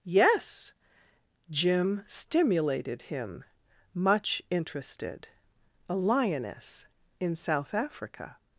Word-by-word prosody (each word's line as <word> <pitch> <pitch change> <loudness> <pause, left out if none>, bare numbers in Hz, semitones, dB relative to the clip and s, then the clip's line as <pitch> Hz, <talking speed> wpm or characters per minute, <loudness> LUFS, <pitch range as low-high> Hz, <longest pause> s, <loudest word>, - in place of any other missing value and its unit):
Yes,' 200 - +4 0.8
Jim 180 +5 +2
stimulated 175 - +1
him, - - -7 0.5
much 195 +3 +3
interested,' 160 -6 -5 0.6
a 175 - -2
lioness 195 - 0 0.3
in 175 -2 -1
South 155 0 -1
Africa 250 +8 -5
180 Hz, 75 wpm, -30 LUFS, 160-210 Hz, 0.8 s, Yes